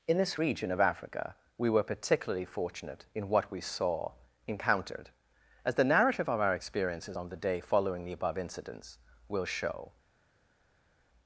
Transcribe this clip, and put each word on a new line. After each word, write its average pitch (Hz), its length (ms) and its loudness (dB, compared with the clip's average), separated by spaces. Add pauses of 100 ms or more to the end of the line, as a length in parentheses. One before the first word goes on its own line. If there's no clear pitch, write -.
In 165 100 4
this 185 220 0
region 120 340 0
of 92 80 0
Africa - 560 2 (220)
we 120 120 2
were 110 140 6
particularly 110 600 0
fortunate 87 580 -8 (100)
in 101 140 -4
what 101 240 2
we 92 80 -6
saw - 540 -4 (340)
encountered, 101 640 0 (560)
as 131 100 2
the 139 80 6
narrative 170 460 4
of 113 100 0
our 98 160 4
experiences 92 640 -4
on 90 140 -6
the 90 60 -8
day 90 260 -2
following 95 420 0
the 87 80 -8
above 82 240 -4
incidents 85 600 -10 (320)
will 98 160 -2
show. - 460 -6 (1300)